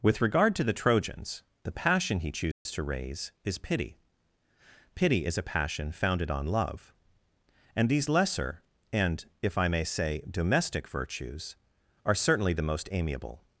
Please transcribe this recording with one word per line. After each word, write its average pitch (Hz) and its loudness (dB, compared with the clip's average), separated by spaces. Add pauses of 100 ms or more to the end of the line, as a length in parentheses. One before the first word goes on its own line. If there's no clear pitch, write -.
With 107 6
regard 170 4
to 160 0
the 113 2
Trojans, - 0 (180)
the - -6
passion 170 0
he 78 -4
chooses - -6
to - -6
raise 69 -6 (140)
is 98 -4
pity; 120 -4 (960)
pity 120 2
is 85 -2
a 90 -4
passion 76 -2
founded 87 0
on 71 -2
love; 98 -2 (840)
and 113 4
these 139 2
lesser, 151 0 (280)
and 90 2 (200)
if 98 0
I 90 2
may 85 2
say 78 -2
domestic 87 0
virtues, 67 -8 (480)
are 104 2
certainly 107 2
the 78 0
most 76 -4
amiable. 67 -4 (160)